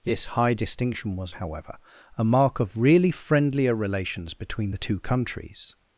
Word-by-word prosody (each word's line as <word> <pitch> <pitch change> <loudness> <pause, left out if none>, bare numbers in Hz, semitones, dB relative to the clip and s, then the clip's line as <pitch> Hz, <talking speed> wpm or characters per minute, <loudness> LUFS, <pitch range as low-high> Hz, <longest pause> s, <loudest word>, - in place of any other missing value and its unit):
This - - +1
high 120 0 +3
distinction 115 -3 -2
was 90 -1 -8
however, - - -11 0.4
a 115 - +1
mark 130 +3 +4
of 115 -1 -3
really 175 +7 +6
friendlier 140 -6 +2
relations 95 -4 -4
between 105 -1 -6
the 100 - -7
two 105 -1 -1
countries. 125 +2 -5
115 Hz, 150 wpm, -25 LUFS, 100-130 Hz, 0.4 s, really